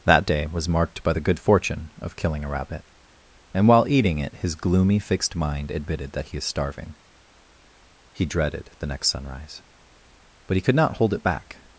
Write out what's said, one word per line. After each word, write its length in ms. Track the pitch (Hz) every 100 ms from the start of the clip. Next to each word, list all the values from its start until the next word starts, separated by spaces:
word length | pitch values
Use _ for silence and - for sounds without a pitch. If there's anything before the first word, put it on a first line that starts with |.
That 200 | - 78
day 220 | 95 76 76
was 200 | 85 82
marked 360 | 82 85 -
by 100 | -
the 80 | 80
good 200 | 78 85
fortune 520 | - 98 - 82 80 -
of 140 | 80 -
killing 280 | 85 76
a 60 | 71
rabbit, 340 | 69 65 73 - _ _ _ _ _ _
and 140 | 95 107
while 200 | 117 -
eating 300 | 139 101 78
it 180 | 71 -
his 200 | 90 80
gloomy, 440 | 87 90 95 104
fixed 360 | - 98 - 90
mind 360 | 76 73 71
admitted 420 | 76 76 73 69
that 140 | 69 69
he 100 | 71
is 60 |
starving. 520 | - - 71 - 80 78 _ _ _ _ _ _ _ _ _ _ _
He 140 | - 80
dreaded 460 | 85 73 69 - -
the 60 | 73
next 240 | 69 -
sunrise. 520 | - 69 67 73 - _ _ _ - _ _ _ _ -
But 80 | 95
he 60 |
could 140 | 107 135
not 220 | 156 -
hold 160 | 113
it 100 | 101
back. 340 | - 78 - - -